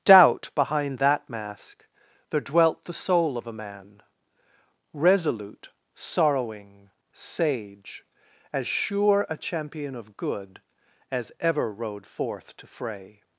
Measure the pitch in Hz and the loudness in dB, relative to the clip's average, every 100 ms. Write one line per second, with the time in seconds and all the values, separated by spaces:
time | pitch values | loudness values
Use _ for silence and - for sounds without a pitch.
0 | - 190 143 - - - 131 151 143 127 | 10 10 10 4 -6 -4 -2 -2 -2 0
1 | 139 147 - 117 104 104 - - _ _ | 2 2 -4 -8 -8 -12 -16 -20 _ _
2 | _ _ _ 151 127 156 165 - - - | _ _ _ -4 0 4 4 0 -12 -10
3 | - 180 160 120 113 110 107 101 101 104 | 0 0 0 -4 -8 -10 -10 -12 -18 -20
4 | _ _ _ _ _ _ _ _ _ 151 | _ _ _ _ _ _ _ _ _ 2
5 | 170 196 160 110 104 - - _ _ - | 4 4 2 -2 -8 -12 -20 _ _ -16
6 | - - 156 139 117 107 101 101 101 _ | -6 2 2 2 -2 -8 -16 -20 -20 _
7 | _ - - - 160 127 104 101 - - | _ -12 -10 -2 0 0 -6 -14 -18 -20
8 | _ _ _ _ _ 139 123 - - 202 | _ _ _ _ _ -6 -4 -4 -2 0
9 | 208 202 196 151 - 165 151 151 143 127 | 2 2 0 -6 -6 -6 -6 -8 -8 -8
10 | 104 - 160 107 98 95 _ _ _ _ | -12 -8 -6 -4 -8 -18 _ _ _ _
11 | _ 127 117 - 165 147 120 101 113 104 | _ -6 -6 -2 0 0 -2 -4 -6 -6
12 | - - 127 101 - - - - 120 104 | -12 -6 -6 -6 -12 -20 -20 -10 -8 -8
13 | 95 104 _ | -12 -20 _